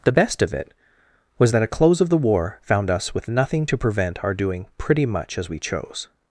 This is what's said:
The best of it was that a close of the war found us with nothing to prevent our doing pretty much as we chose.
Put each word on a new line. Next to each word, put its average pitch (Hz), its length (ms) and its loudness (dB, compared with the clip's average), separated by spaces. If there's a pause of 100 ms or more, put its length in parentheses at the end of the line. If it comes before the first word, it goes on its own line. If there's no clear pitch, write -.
The 127 80 4
best 170 300 2
of 90 120 0
it 69 200 -8 (640)
was 117 160 4
that 113 120 2
a 110 40 0
close 170 340 4
of 175 80 2
the 170 80 4
war 104 440 0
found 101 280 0
us 90 240 -2
with - 140 -6
nothing 135 400 0
to 135 120 0
prevent 101 460 -2
our 98 100 -2
doing 95 320 -2 (120)
pretty 151 280 2
much 98 320 -4
as 90 100 -6
we 80 100 -6
chose. - 500 -8 (220)